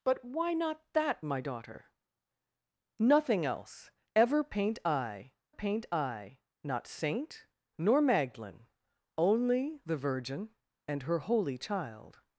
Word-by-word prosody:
But 260 -1 +1
why' 330 +7 -1
not 315 -1 -2
that,' 310 - +1
my 140 -4 -2
daughter? 125 -5 -9 1.1
Nothing 290 +7 +5
else - - -6 0.2
Ever 250 +7 +6
paint 215 -4 -1
I 130 - -2 0.2
paint 210 +2 -3
I! 130 - -3 0.3
Not 130 -5 -4
saint, 295 - -4 0.3
nor 225 - +5
Magdalen, 125 - +1 0.5
Only 245 - +2
the 160 -1 0
Virgin 135 - -4 0.4
and 145 -2 -3
her 165 +3 0
Holy 195 - +1
Child." 135 - -6
195 Hz, 115 wpm, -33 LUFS, -, 1.1 s, Ever